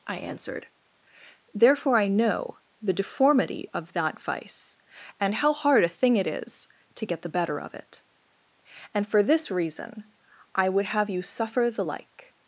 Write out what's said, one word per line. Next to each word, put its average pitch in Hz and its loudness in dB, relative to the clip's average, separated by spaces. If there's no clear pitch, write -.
I 185 -6
answered, - -8
"Therefore 247 4
I 208 2
know 196 0
the 202 -2
deformity 254 2
of 165 -8
that 160 -2
vice, - -8
and 202 0
how 294 2
hard 285 4
a 170 2
thing 247 2
it 190 2
is - -6
to - -6
get 165 -6
the 170 -8
better 165 -2
of - -10
it; - -16
and 208 0
for 208 4
this 285 2
reason, 180 -6
I 190 2
would 196 0
have 208 -2
you 185 -4
suffer 233 -2
the 214 -4
like." - -10